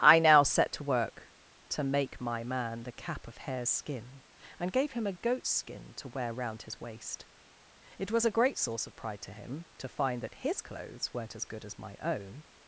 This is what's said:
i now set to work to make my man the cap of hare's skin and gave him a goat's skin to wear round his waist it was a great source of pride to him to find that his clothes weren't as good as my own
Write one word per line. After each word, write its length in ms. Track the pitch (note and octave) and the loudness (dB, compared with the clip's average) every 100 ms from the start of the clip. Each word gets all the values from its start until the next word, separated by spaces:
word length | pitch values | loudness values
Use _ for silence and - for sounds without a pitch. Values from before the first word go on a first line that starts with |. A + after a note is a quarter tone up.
i 140 | C#3+ E3 | 10 10
now 240 | D#3+ D3+ | 10 10
set 300 | C#3 - - | 8 4 2
to 100 | - | 0
work 480 | C#3+ B2+ A2+ - - - - - - | 0 2 2 -4 -20 -20 -20 -20 -8
to 140 | - | -4
make 360 | C#3 C#3+ C#3 - | 0 2 0 -4
my 240 | B2 A#2 | -4 -4
man 400 | A#2 C3 A#2+ A2+ | -2 -2 -2 -6
the 80 | A#2+ | -8
cap 360 | - - D3 - | -10 -8 -8 -8
of 100 | - | -10
hare's 320 | - C3 A#2+ | -6 -4 -2
skin 560 | - - C3 A#2+ C3+ - - - - | -4 -4 -8 -8 -18 -20 -20 -20 -6
and 140 | F3+ | -2
gave 220 | B3+ C#4+ | 0 0
him 140 | A#3 G#3+ | -2 -4
a 60 | |
goat's 380 | F3+ A#3 B3 - | -2 -2 -2 -2
skin 420 | - - G#2+ A#2 A2+ | -4 -4 -12 -12 -12
to 100 | B2 | -8
wear 260 | C3+ A#2+ | -4 -4
round 300 | A#2 A#2+ A2 | -2 -4 -6
his 160 | - - | -10 -10
waist 480 | A#2+ A2 - - - - - - - - - - | -10 -10 -10 -12 -14 -20 -20 -20 -20 -20 -20 -8
it 140 | F#3+ | 0
was 120 | A3+ | 2
a 60 | A#3 | 4
great 260 | A3+ C4 - | 4 2 2
source 300 | - A2+ - | -4 -4 -6
of 80 | |
pride 260 | - A2+ G#2 | -8 -8 -8
to 100 | - | -10
him 320 | G#2+ A2 D3 E3+ - | -12 -8 -8 -10 -12
to 100 | B2 | -10
find 320 | - C3+ B2 | -2 0 0
that 140 | - | -6
his 260 | - C4+ G4+ | -4 -4 -4
clothes 520 | - F#2+ F#2+ A#2+ - | -6 -10 -10 -8 -6
weren't 220 | A#2+ A2+ | -6 -6
as 80 | G#2+ | -8
good 220 | - A2 | -8 -8
as 120 | G#2 - | -10 -10
my 200 | G2+ G2 | -12 -6
own 440 | E3 B2+ G2 B2+ - - | -4 -4 -6 -12 -16 -20